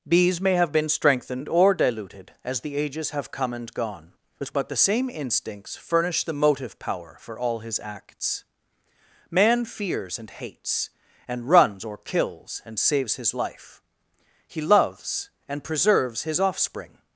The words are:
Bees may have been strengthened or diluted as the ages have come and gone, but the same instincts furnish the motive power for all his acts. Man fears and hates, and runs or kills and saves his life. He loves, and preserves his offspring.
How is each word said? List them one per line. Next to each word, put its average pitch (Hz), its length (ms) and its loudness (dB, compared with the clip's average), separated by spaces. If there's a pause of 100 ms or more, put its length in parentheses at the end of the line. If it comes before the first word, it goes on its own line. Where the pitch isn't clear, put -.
Bees 175 340 4
may 190 140 2
have 175 160 2
been 156 180 2
strengthened 135 580 0
or 185 260 6
diluted 110 600 -2 (100)
as 127 180 -6
the 143 140 -8
ages 147 360 -4
have 143 200 -6
come 127 220 -2
and 120 200 -8
gone, 95 400 -6 (380)
but 139 180 -2
the 139 60 -6
same 240 340 2
instincts 113 680 -6
furnish 170 480 0
the 160 100 -6
motive 143 460 2
power 87 400 -6
for 113 180 -12
all 117 220 -2
his 113 200 -6
acts. - 640 -8 (840)
Man 226 340 4
fears 143 540 -6
and 110 120 -12
hates, - 600 -6 (380)
and 123 200 -6
runs 123 380 4
or 104 120 -8
kills 104 680 -4
and 113 140 -6
saves 135 360 0
his 113 180 -2
life. - 480 -8 (680)
He - 120 -8
loves, 151 680 2 (180)
and 143 160 -6
preserves 147 600 0
his 156 160 -2
offspring. 175 580 -2 (180)